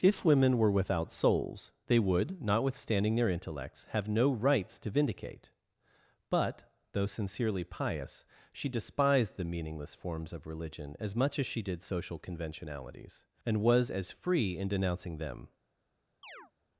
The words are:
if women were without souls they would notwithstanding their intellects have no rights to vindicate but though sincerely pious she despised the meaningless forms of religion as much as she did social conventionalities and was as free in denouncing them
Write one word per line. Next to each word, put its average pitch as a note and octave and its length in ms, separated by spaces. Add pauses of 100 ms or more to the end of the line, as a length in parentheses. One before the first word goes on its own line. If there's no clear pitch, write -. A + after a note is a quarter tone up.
if G3 240
women C3+ 320
were A2 140
without F#2 400
souls D#2 600 (120)
they A#2+ 140
would A2 420
notwithstanding A2 720
their A#2 140
intellects D#2+ 560
have G#2 220
no A2+ 260
rights A#2 460
to A#2 100
vindicate A#2 640 (800)
but B2 320 (300)
though G2 120
sincerely G2+ 580
pious D#2+ 640 (260)
she - 160
despised C3 680
the F2 80
meaningless D#2 480
forms D#2+ 400
of D#2+ 140
religion D#2 520
as G2+ 160
much B2+ 220
as C3+ 80
she - 160
did F#2 220
social F2 340
conventionalities D#2 1080 (180)
and A2 160
was A#2+ 300
as F#2+ 200
free A#2 460
in G2 120
denouncing F#2 480
them C2 340 (1300)